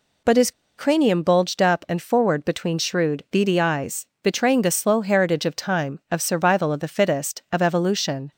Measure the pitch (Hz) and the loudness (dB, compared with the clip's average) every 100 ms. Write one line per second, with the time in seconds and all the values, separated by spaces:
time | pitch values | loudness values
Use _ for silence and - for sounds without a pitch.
0 | _ _ - 233 247 _ _ _ 277 320 | _ _ 2 4 2 _ _ _ 0 2
1 | 262 175 170 180 185 - 185 175 - 170 | 4 2 2 2 2 0 0 0 -4 -8
2 | - 240 220 151 160 160 175 165 - 180 | 0 0 2 0 -2 -4 -4 -4 -2 0
3 | 160 170 - 196 202 175 170 147 139 - | 0 -2 -2 0 2 2 0 -2 -6 -10
4 | - _ 196 - 240 262 180 - 208 220 | -14 _ -4 0 0 2 2 0 0 0
5 | 196 196 180 165 170 - - 180 143 143 | 2 0 2 0 -2 -6 -4 -2 -4 -8
6 | _ 170 - 175 180 190 156 147 160 - | _ -6 -2 0 2 2 0 -2 -6 0
7 | 196 139 143 - _ 175 175 170 175 202 | 0 0 -4 -12 _ 0 0 2 0 -2
8 | - 135 143 | -4 -6 -10